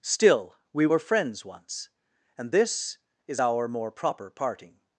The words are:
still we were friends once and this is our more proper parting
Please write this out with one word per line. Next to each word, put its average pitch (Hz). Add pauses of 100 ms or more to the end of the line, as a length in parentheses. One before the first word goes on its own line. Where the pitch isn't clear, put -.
still 127 (180)
we 151
were 160
friends 156
once - (480)
and 120
this - (280)
is 131
our 120
more 117
proper 104
parting 113 (180)